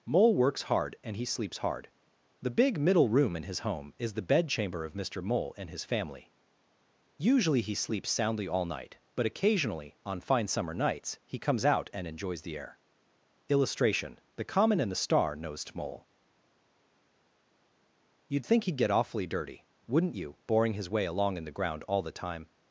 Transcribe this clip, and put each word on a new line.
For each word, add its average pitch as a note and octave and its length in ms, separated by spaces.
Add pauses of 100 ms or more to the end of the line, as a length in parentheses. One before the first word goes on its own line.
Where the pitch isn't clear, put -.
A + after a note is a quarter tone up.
Mole F#3+ 300
works C3+ 280
hard E2 400
and A2 120
he A#2 100
sleeps - 340
hard. C2+ 300 (520)
The B2+ 80
big A3 300
middle D#3 300
room A2+ 260
in D#2+ 80
his F#2 160
home D2+ 380
is A2+ 160
the G#2 80
bedchamber G2+ 640
of D2+ 100
Mister F#2+ 260
Mole F#2+ 360
and F2+ 120
his D#2+ 140
family. D#2+ 480 (880)
Usually E3 420
he G#2 140
sleeps G2+ 360
soundly G#2+ 380
all F2+ 160
night, C#2 340 (160)
but B2 120
occasionally, A2 800
on F#2+ 160
fine A#2+ 260
Summer E2+ 260
nights, G2 520
he B2+ 140
comes A#2 240
out C3 280
and F#2 140
enjoys E2+ 360
the D#2+ 140
air. C#2+ 220 (720)
Illustration: B2 720 (160)
THE A2 80
COMMON G#3 340
AND A2 140
THE F#2 100
STAR F#2 320
NOSED D2+ 400
MOLE D2+ 320 (2250)
You'd C#3+ 160
think A3+ 200
he'd D#3 120
get A2+ 140
awfully G#2+ 340
dirty, E2 400 (220)
wouldn't D#3 280
you, D#2 300
boring A2+ 300
his F#2+ 160
way G#2 160
along F#2+ 320
in D#2+ 60
the D2+ 120
ground E2+ 280
all F#2+ 180
the D#2+ 80
time? E2+ 400 (200)